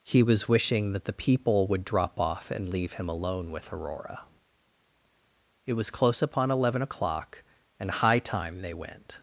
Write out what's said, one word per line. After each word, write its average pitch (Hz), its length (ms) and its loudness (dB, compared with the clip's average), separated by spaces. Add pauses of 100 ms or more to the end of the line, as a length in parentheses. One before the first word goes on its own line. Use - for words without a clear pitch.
He 123 200 6
was 113 260 4
wishing 110 440 2
that 95 120 -4
the - 80 -4
people 107 560 2
would 92 180 0
drop 90 360 0
off 82 300 -2
and 95 180 -4
leave 90 260 -2
him 90 140 -6
alone 87 420 -4
with 78 220 -10
Aurora. 78 500 -10 (1400)
It 123 60 -2
was 113 180 -2
close 123 320 2
upon 135 280 0
eleven 127 300 0
o'clock, 82 640 -6 (360)
and 98 120 -6
high 117 280 4
time 90 420 -6
they 87 120 -8
went. - 500 -14